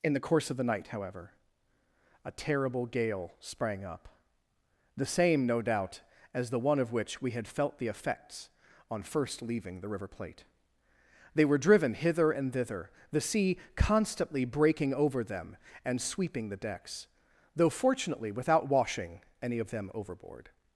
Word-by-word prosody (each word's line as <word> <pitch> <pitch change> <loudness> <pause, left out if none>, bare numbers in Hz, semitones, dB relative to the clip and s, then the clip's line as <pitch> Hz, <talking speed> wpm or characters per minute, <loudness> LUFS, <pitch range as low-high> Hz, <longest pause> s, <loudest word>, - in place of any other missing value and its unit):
In 155 -3 +3
the 135 - +2
course 155 +2 +2
of 145 - -4
the 130 - 0
night, 110 -8 -1
however, 95 -4 -9 0.9
a - - -8
terrible 130 -4 -1
gale 110 -8 -2
sprang 105 -4 -5
up, 80 -4 -12 0.9
the 135 - -1
same, 165 -3 +4
no 120 -1 +2
doubt, 105 -6 -2 0.3
as 125 -1 -2
the 125 - 0
one 145 +3 +3
of 125 -3 0
which 115 -3 -3
we 125 - -2
had 120 -3 -6
felt 145 +3 -2
the 125 - -3
effects 105 -2 -6 0.4
on 110 -3 -6
first 145 -7 -2
leaving 115 -6 -6
the 100 - -9
River 100 -1 -6
Plate. - - -13 0.9
They 155 -1 +7
were 145 0 +4
driven 205 - +7
hither 165 +3 +3
and 135 -3 -2
thither, 125 -2 -4 0.2
the 150 0 +2
sea 190 -2 +2 0.2
constantly 185 -10 +2
breaking 150 +2 +3
over 135 -3 +2
them 95 -5 -9 0.3
and 125 -1 -1
sweeping 130 - -3
the 100 - -7
decks, - - -8 0.5
though 165 +1 +6
fortunately 185 - 0
without 140 +7 +3
washing 105 -11 +1 0.2
any 120 -1 -2
of 115 - -4
them 105 -5 -6
overboard. 95 -5 -11
125 Hz, 160 wpm, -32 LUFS, 110-150 Hz, 0.9 s, They